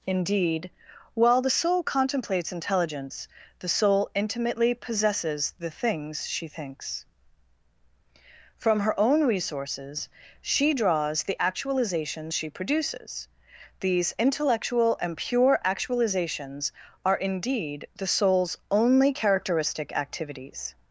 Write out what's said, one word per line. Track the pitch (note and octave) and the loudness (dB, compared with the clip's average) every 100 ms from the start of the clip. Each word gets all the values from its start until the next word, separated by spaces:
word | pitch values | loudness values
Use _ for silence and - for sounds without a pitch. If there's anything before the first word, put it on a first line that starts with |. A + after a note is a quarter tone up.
| - | 0
Indeed, | F#3 F3 G3+ F3 D#3+ F3 _ - - - | -2 2 2 2 0 -6 _ -20 -20 -10
while | - A#3 B3+ | 2 4 6
the | B3+ | 2
soul | - E4+ F4+ | 0 2 0
contemplates | - C#4 C4 C#4 A3+ F#3 E3+ | 0 0 0 0 0 -2 -2
Intelligence, | F3 - F#3+ E3+ D3 C3+ - - - - _ | -6 0 0 0 -2 -8 -12 -16 -20 -20 _
the | F3 | -4
Soul | - G#3 G3 G3+ | 2 4 4 2
intimately | G3+ G#3 A#3 A#3 A3+ A#3 | -2 -2 -2 -2 2 2
possesses | B3 - G#3+ G#3+ G3+ D#3+ D3+ - _ | 0 -4 0 0 0 -4 -4 -6 _
the | E3+ | -8
things | - A#3+ E3 D3+ D3+ | -2 -2 -2 -4 -8
she | - - D#3+ | -6 -6 -8
thinks; | - C#3 C3+ - - - _ _ _ _ _ _ _ _ _ _ _ - - - _ | -8 -10 -8 -10 -10 -12 _ _ _ _ _ _ _ _ _ _ _ -20 -20 -20 _
from | A3+ G#3+ | 2 2
her | G3+ - | 2 4
own | A3 D4+ | 4 6
resources | C#4+ F#3+ - C#3+ C#3 - C#3 D3+ - - - - | 4 2 -2 -4 -6 -8 -8 -8 -10 -16 -20 -14
she | - - D4 | -4 0 2
draws | C#4 G#3 D#3 D3+ D#3 | 2 2 2 0 -2
the | - - | -4 -2
actualizations | F3+ - C4+ C4+ A3 F3 D3+ - D#3 | -2 -2 -2 0 0 -2 -4 -6 -6
she | - D#3 | -6 -6
produces; | - G3+ D4+ - - - - - _ _ - - _ | -8 -2 -2 -2 -8 -12 -14 -14 _ _ -20 -20 _
these | F#3+ F3+ F3 - | 0 2 0 2
intellectual | B3 C4 D4 A3+ - A#3+ A3+ - | 0 2 0 0 0 2 2 2
and | E3+ D#3+ | -4 -4
pure | - B3 B3+ C#4 | -2 2 4 4
actualizations | F#3 G3 - B3 A3+ F#3 E3+ - C#3 C#3 - - - _ | 0 -4 -2 0 0 0 -2 -6 -8 -8 -8 -10 -20 _
are | F#3 F#3+ | 0 0
indeed | F#3+ F#3+ A3 C4 D3+ D3 - - | 0 -2 -2 -2 -4 -8 -12 -8
the | F#3+ | -4
Soul's | - G3 F#3 F3+ - _ | 2 4 4 0 -6 _
only | G#3 A#3+ C4 C#4 | 2 4 6 4
characteristic | C4 G#3+ F#3+ - E3 D3+ - D3 | 2 2 2 2 0 0 -4 -4
activities. | C#3+ C#3+ - D3 C3 C3+ - - - _ | -4 -4 -6 -8 -8 -12 -12 -14 -16 _